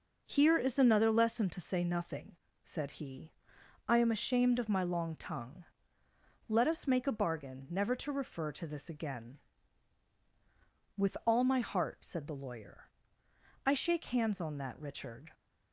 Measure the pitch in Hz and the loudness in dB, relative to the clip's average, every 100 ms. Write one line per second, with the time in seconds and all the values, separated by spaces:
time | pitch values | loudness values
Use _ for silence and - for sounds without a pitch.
0 | _ _ - - 302 330 262 - 254 214 | _ _ -2 4 6 6 2 4 6 6
1 | 226 220 233 - 190 - - 180 175 175 | 6 4 2 2 -2 -2 -4 -2 0 -2
2 | - 135 165 - _ _ - - 143 - | -4 -8 -10 -20 _ _ -10 -6 -6 -6
3 | 139 135 160 _ _ - - - - 233 | -10 -10 -14 _ _ -20 -20 -14 0 2
4 | 233 220 - 247 247 240 214 196 180 175 | 4 0 0 2 4 2 0 0 0 -2
5 | 165 160 - 156 120 147 165 _ _ _ | -4 -6 -6 -8 -8 -12 -18 _ _ _
6 | _ _ _ _ - 220 254 330 - 254 | _ _ _ _ 0 2 2 2 2 2
7 | 262 214 180 160 135 131 135 175 202 247 | 2 0 0 0 -6 -12 -4 -2 0 0
8 | - 277 254 - 156 151 156 147 - 151 | -2 -4 -4 -4 -4 -4 -6 -6 -8 -8
9 | 147 127 117 139 _ _ _ _ _ _ | -6 -6 -10 -18 _ _ _ _ _ _
10 | _ _ _ _ _ _ _ _ _ - | _ _ _ _ _ _ _ _ _ 0
11 | 196 - - 226 254 262 226 196 139 - | 0 2 2 4 4 2 0 0 -2 -4
12 | - 165 143 139 139 120 101 - - _ | -8 -6 -6 -6 -6 -10 -12 -18 -20 _
13 | _ _ _ _ - - - 285 - 339 | _ _ _ _ -20 -4 0 0 2 0
14 | - 240 220 202 160 147 135 - 147 - | 0 0 0 -2 -4 -4 -6 -6 -8 -8
15 | 127 117 156 - _ _ _ | -10 -12 -16 -20 _ _ _